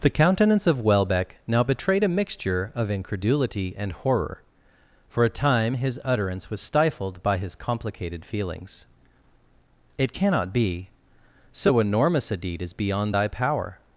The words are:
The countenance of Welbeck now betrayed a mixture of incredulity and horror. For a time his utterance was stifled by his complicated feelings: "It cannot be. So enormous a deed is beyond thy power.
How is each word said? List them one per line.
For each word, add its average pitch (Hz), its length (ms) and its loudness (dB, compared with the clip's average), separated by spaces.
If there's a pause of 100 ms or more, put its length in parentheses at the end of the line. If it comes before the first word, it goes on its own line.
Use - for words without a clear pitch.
The 147 80 4
countenance 196 560 4
of 151 140 4
Welbeck 98 640 2
now 113 160 2
betrayed 190 420 0
a 202 40 2
mixture 101 680 -2
of 113 160 -2
incredulity 101 880 -2
and 101 140 -4
horror. 110 500 -2 (680)
For - 160 0
a 117 60 4
time 123 460 0
his 131 320 -4
utterance 98 440 -2
was 107 120 -6
stifled 98 600 -2
by 101 160 2
his 92 200 -6
complicated 92 680 -6
feelings: 92 600 -8 (1120)
"It 135 160 -2
cannot 131 400 2
be. 95 380 0 (640)
So 127 260 4
enormous 117 500 2
a 104 60 -2
deed 87 260 -6
is 87 120 -8
beyond 101 420 -2
thy 101 140 2
power. 107 540 -4 (160)